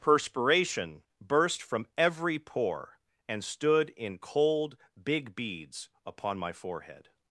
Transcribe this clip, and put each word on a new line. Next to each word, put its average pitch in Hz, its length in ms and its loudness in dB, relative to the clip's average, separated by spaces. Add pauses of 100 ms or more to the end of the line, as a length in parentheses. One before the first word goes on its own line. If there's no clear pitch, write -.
Perspiration 135 1000 2 (180)
burst 151 400 2
from 113 240 -4 (100)
every 165 440 0
pore, 101 580 -4 (320)
and 107 140 -6
stood 151 480 2
in 98 260 -8
cold 151 580 0 (280)
big 139 320 -4
beads 90 540 -10 (180)
upon 98 320 -6
my 87 120 -4
forehead. 80 600 -12 (180)